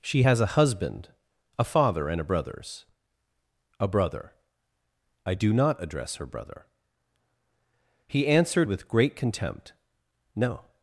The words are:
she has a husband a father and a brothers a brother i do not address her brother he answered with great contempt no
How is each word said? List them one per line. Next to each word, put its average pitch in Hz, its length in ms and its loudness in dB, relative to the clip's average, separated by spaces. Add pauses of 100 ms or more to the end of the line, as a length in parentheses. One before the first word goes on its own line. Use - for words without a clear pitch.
she 135 220 0
has 123 200 4
a 104 160 0
husband 101 520 0 (480)
a 120 80 2
father 92 440 0
and 82 100 -2
a 80 40 -4
brothers - 600 -6 (920)
a 101 80 0
brother 92 460 -2 (920)
i 95 100 -2
do 104 200 2
not 135 300 0
address 76 340 -10
her 71 100 -10
brother - 400 -14 (1400)
he 143 200 0
answered 160 420 4
with 98 220 -4
great 120 280 2
contempt - 580 -6 (640)
no 113 300 -2 (160)